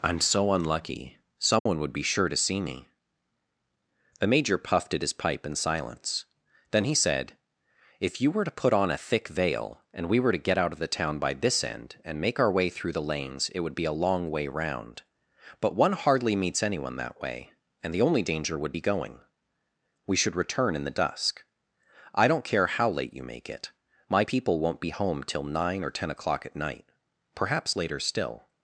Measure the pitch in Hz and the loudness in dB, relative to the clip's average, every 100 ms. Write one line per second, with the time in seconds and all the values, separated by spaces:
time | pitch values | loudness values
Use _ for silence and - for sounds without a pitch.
0 | 85 85 - 101 101 95 80 80 - 62 | 0 2 2 2 4 2 2 -2 -2 -10
1 | 64 _ _ _ - 110 113 82 73 71 | -10 _ _ _ 0 2 2 0 -2 -2
2 | 71 - 87 73 - 95 82 65 - _ | -2 0 0 0 0 -2 -4 -8 -16 _
3 | _ _ _ _ _ _ _ _ _ _ | _ _ _ _ _ _ _ _ _ _
4 | _ _ 98 143 120 92 - 90 - 80 | _ _ 4 4 4 0 4 0 2 -2
5 | 73 - 85 73 85 73 80 80 62 - | -2 -2 -2 -2 -4 -2 0 -2 -4 -8
6 | - - - _ _ _ _ 107 110 151 | -6 -6 -8 _ _ _ _ 0 2 2
7 | - 67 65 - _ _ _ _ _ _ | 2 0 -2 -14 _ _ _ _ _ _
8 | 92 - 135 202 175 - 131 104 95 71 | -4 2 2 2 -2 0 4 4 4 0
9 | - 117 - 82 90 60 53 - _ - | 0 -2 0 0 2 2 -4 -12 _ -8
10 | 85 117 123 90 95 92 87 78 80 - | 2 4 4 2 2 2 2 0 -4 -2
11 | 78 76 69 67 123 - 60 57 58 - | -2 0 -2 0 0 0 -2 -8 -14 -14
12 | - 76 76 - 117 92 90 - 87 80 | -8 -2 -2 2 2 4 2 0 -4 -2
13 | 76 73 67 67 - 92 82 71 80 78 | -2 -4 -4 -6 -4 -2 -4 -2 -2 0
14 | 87 92 82 76 71 71 80 64 57 - | 2 2 0 -2 -2 -2 -2 -4 -8 -16
15 | _ _ _ _ - - 110 87 165 196 | _ _ _ _ -20 -2 0 4 2 4
16 | 147 135 120 101 90 - 107 90 65 64 | 2 4 4 2 0 0 -2 -2 -4 -6
17 | 60 - 67 62 65 _ _ _ 85 85 | -8 -6 -8 -8 -14 _ _ _ -4 2
18 | 135 147 85 80 76 78 73 82 101 98 | 4 4 0 -2 -2 -2 -4 -2 0 -2
19 | 57 58 _ _ _ _ _ _ _ _ | -4 -12 _ _ _ _ _ _ _ _
20 | - 95 107 85 87 - 123 76 69 69 | -2 0 0 0 -2 0 0 0 -2 0
21 | 82 - - - _ _ _ _ _ - | -2 0 -6 -6 _ _ _ _ _ -20
22 | - - 120 156 - 107 90 - 117 73 | -6 2 4 4 2 2 2 2 0 0
23 | 65 65 62 60 - - - _ _ _ | -4 -8 -12 -12 -12 -12 -12 _ _ _
24 | _ 95 110 127 117 82 82 - 85 - | _ 2 4 2 2 2 2 -2 -6 -2
25 | 98 73 - 76 71 78 87 95 76 - | -2 -2 -4 -6 -2 -2 0 -2 -4 -4
26 | 85 71 - 73 - 73 76 58 _ _ | -6 -4 -4 -4 -4 -6 -6 -6 _ _
27 | _ _ _ - 98 156 - - 82 71 | _ _ _ -4 -2 0 -2 -2 -2 -4
28 | - - 67 57 _ _ | -4 -2 -4 -8 _ _